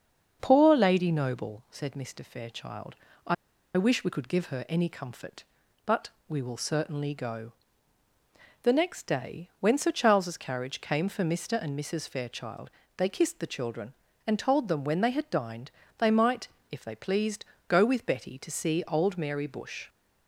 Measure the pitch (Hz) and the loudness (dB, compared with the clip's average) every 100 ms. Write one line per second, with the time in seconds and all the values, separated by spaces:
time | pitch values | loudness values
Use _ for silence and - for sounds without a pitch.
0 | _ _ _ _ - 269 311 294 190 185 | _ _ _ _ 6 8 10 8 6 4
1 | 175 156 131 120 107 107 _ - 143 139 | 2 2 0 -2 -6 -10 _ -8 -8 -6
2 | 127 - 135 123 117 - 123 107 - - | -10 -12 -14 -12 -12 -12 -10 -12 -12 -16
3 | - - - 175 _ _ _ 185 214 254 | -20 -20 -4 -4 _ _ _ 2 2 2
4 | 175 - 127 180 170 131 - 170 170 - | 0 -4 -2 -2 -2 -8 -2 0 0 -2
5 | 131 - - - - _ _ _ - 220 | -10 -10 -14 -16 -20 _ _ _ 0 0
6 | - _ _ 151 123 117 - 151 - 147 | 0 _ _ -4 -4 -6 -2 -2 -2 -4
7 | 143 143 123 113 113 _ _ _ _ _ | -4 -4 -6 -6 -12 _ _ _ _ _
8 | _ _ _ _ - _ 240 269 349 - | _ _ _ _ -20 _ 2 4 2 -4
9 | - 139 - - 175 _ 196 285 349 - | -4 -2 -2 -10 -14 _ 2 4 0 4
10 | 233 202 175 - - 127 131 - - 147 | 6 6 2 -8 -6 -6 -6 -10 -2 0
11 | 190 - 165 170 - 226 160 143 147 165 | 0 0 0 0 -2 -4 -2 -6 -4 -6
12 | - 135 120 - 117 101 131 _ _ - | -4 -6 -6 -8 -10 -10 -16 _ _ -4
13 | 202 - 330 - - - 120 117 110 _ | -4 2 0 0 -8 -4 -6 -6 -10 _
14 | _ _ - 214 - 285 220 151 139 160 | _ _ -4 -2 2 0 2 -2 0 0
15 | 233 262 - 160 117 113 131 _ - _ | 0 -2 -2 -4 -4 -10 -14 _ -20 _
16 | 220 220 226 247 - _ _ 147 - 110 | 4 4 4 0 -10 _ _ -10 -10 -8
17 | - 196 214 202 - _ _ 170 226 262 | 0 0 0 -4 -16 _ _ 4 4 2
18 | - 135 - 131 - - 165 160 - 156 | 0 -4 -4 -14 -10 -4 -2 -2 0 0
19 | 190 175 147 147 147 - - - - _ | 0 0 -4 -4 -6 -8 -12 -12 -14 _
20 | _ _ | _ _